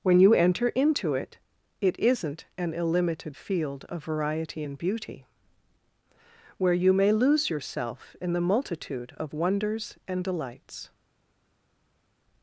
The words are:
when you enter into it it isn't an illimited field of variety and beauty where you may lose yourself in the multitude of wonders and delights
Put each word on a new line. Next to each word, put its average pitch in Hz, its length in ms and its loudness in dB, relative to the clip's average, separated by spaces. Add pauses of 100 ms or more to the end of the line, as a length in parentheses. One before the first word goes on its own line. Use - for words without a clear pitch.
when 180 160 6
you 196 140 8
enter 180 360 4
into 269 440 0
it - 240 -4 (420)
it 190 200 0
isn't 175 460 -2 (120)
an 170 160 -4
illimited 165 640 -2
field 147 540 -4
of 165 160 -8
variety 156 580 -4
and 143 160 -6
beauty 180 480 -6 (1300)
where 180 140 2
you 180 200 4
may 196 180 4
lose 269 380 2
yourself 127 720 -6
in 175 120 -2
the 175 80 0
multitude 175 760 -2
of 151 180 -6
wonders 202 640 -2 (100)
and 185 180 -4
delights 151 640 -8 (1500)